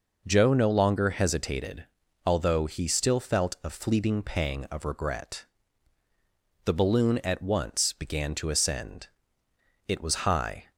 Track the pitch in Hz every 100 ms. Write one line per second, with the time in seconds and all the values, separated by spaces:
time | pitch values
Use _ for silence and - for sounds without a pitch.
0 | _ _ 95 101 120 135 107 104 98 98
1 | 101 - 92 80 - 67 - - - _
2 | _ _ 90 87 87 80 78 - 82 -
3 | 127 123 - 104 90 - - - - 110
4 | 107 104 104 - 73 69 67 76 76 71
5 | 76 64 - - - _ _ _ _ _
6 | _ _ _ _ _ _ - 85 98 120
7 | 117 120 92 92 92 104 57 - - -
8 | 73 76 73 76 80 76 - 65 - -
9 | - _ _ _ _ _ _ _ - 95
10 | 80 - - 82 57 50 -